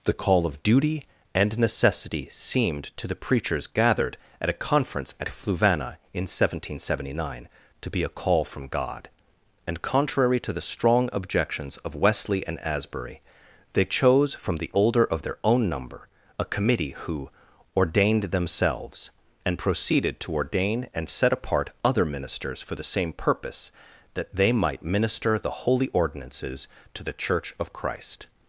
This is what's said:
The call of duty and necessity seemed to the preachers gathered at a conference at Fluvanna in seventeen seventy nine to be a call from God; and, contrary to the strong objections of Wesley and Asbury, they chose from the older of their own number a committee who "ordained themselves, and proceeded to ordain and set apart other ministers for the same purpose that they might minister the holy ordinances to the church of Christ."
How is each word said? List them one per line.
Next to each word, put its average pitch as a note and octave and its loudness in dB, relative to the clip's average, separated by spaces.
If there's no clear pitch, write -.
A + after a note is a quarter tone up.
The - 4
call F2+ 4
of C#2+ -6
duty C#3 2
and G#2+ 2
necessity - 2
seemed F2 0
to - -4
the F2 -4
preachers - 0
gathered A2 0
at - 0
a - -6
conference B2+ 0
at - -6
Fluvanna F2 0
in F2+ -4
seventeen D#2 0
seventy C#2+ -2
nine B1 -8
to - -6
be F2+ -2
a D#2 -2
call E2+ 0
from C#2+ -10
God; B1+ -6
and, - -4
contrary C3 2
to - -4
the E2 -4
strong A#2+ 2
objections E2 -2
of C#2 -6
Wesley G2 2
and E2 -6
Asbury, C#2 -6
they G2 4
chose C3+ 4
from - -4
the - -6
older A#2 6
of D#2+ -2
their - -6
own A2+ 4
number C2 -6
a E2+ -2
committee G2+ 0
who C#2+ -6
"ordained G2 4
themselves, - 0
and F2 0
proceeded G2 0
to E2+ -4
ordain G2 -2
and D#2+ -2
set B2+ 4
apart D2+ -2
other A#2 4
ministers C2+ -6
for - -8
the - -2
same E2+ 0
purpose - -2
that - -6
they G2 4
might D#2+ 0
minister G#2+ 0
the - -4
holy B2+ 2
ordinances D2 -4
to - -10
the D2+ -6
church - -2
of - -6
Christ." - -6